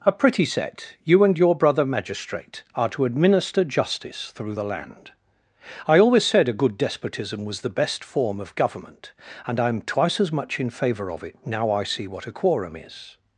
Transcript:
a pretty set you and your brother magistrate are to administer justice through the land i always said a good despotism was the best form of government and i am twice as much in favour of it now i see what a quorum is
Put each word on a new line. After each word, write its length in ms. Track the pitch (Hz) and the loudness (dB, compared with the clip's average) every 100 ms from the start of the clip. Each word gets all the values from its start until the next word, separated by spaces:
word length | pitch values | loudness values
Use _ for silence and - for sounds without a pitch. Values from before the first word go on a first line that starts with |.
a 80 | - | 0
pretty 340 | - 269 - | 4 2 2
set 500 | 165 - 76 - - - | 0 -2 -6 -10 -20 -10
you 200 | 156 185 | 4 6
and 140 | 202 165 | 6 6
your 180 | 175 | 2
brother 300 | 170 156 143 | 4 4 4
magistrate 760 | 135 123 - 98 - 98 - - _ | 0 -2 -4 -10 -8 -10 -10 -20 _
are 160 | - 113 | -4 -2
to 160 | - | 0
administer 580 | 127 123 185 196 - - | -2 4 4 4 2 -2
justice 680 | 170 139 107 - - - - | 0 0 -2 -6 -10 -14 -16
through 240 | - 107 | -10 -8
the 100 | 107 | -6
land 480 | 104 92 - - - _ _ _ _ _ - - - | -6 -6 -10 -18 -20 _ _ _ _ _ -20 -10 4
i 100 | 160 | 6
always 260 | 226 240 | 8 6
said 240 | - 208 135 | 4 4 2
a 40 | |
good 240 | 107 135 98 | 2 0 0
despotism 680 | 123 - - - 104 104 | -4 -4 -8 -8 -8 -6
was 160 | 104 101 | -8 -6
the 60 | 120 | -6
best 360 | 98 143 - | -4 -4 -4
form 340 | - 147 117 101 | -6 -4 -2 -4
of 160 | 98 | -10
government 560 | - 131 98 - - - _ - - | -2 -2 -2 -16 -20 -20 _ -20 -14
and 140 | - 120 | -6 0
i 100 | 120 | 0
am 140 | 113 | -2
twice 380 | - - 170 - | -2 0 0 2
as 100 | 185 | 0
much 280 | 151 - - | 0 -4 -4
in 100 | 127 | -6
favour 400 | - 127 104 95 | -2 -2 -2 -6
of 120 | 82 | -8
it 100 | 85 _ | -10 _
now 260 | - 110 113 | -6 -2 0
i 120 | 101 | 0
see 240 | 101 - 98 | -2 -6 -8
what 220 | 92 - | -10 -12
a 40 | |
quorum 440 | - 190 139 87 80 | -2 0 0 -4 -10
is 420 | - - - _ _ | -16 -20 -20 _ _